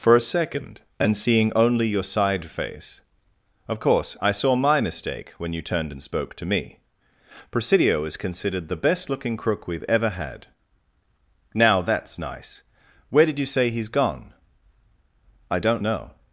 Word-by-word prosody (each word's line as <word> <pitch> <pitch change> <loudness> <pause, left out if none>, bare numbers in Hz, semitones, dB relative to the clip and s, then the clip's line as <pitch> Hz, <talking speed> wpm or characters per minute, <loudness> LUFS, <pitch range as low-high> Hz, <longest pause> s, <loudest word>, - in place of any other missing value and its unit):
"For 115 +1 +8
a 120 -1 +9
second, 155 -4 -1 0.2
and 105 - +3
seeing 110 +1 +4
only 115 0 +3
your 105 -3 -1
side 100 -2 +1
face. - - -8 0.7
Of - - -4
course, - - +1
I 105 - +2
saw 125 +6 +3
my 145 +4 +3
mistake - - -5
when 85 0 -6
you 80 - -5
turned 80 -4 -3
and 70 -1 -12
spoke - - -5
to - - -9
me. - - -3 0.7
Presidio 75 - +3
is 80 - -4
considered 95 -2 -4
the 90 -2 -1
best 180 -3 0
looking 130 -4 -3
crook 110 -1 -3
we've 85 -2 -6
ever 115 0 +2
had." 80 -10 -9 1.1
"Now, 110 -4 +5
that's - - -2
nice! - - -8 0.5
Where 155 +4 +7
did 155 -2 -3
you 140 - -1
say 130 -3 +2
he's 115 -2 -5
gone?" - - -1 1.2
"I - - +1
don't 115 -1 +1
know." 110 +2 -3
110 Hz, 160 wpm, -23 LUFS, 95-120 Hz, 1.2 s, a